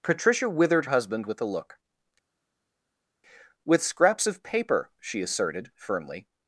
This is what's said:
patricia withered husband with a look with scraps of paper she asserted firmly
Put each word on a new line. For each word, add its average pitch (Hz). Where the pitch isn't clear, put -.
patricia 233
withered 165
husband 110
with 107
a 117
look 95
with 160
scraps -
of 202
paper 220
she -
asserted 90
firmly 87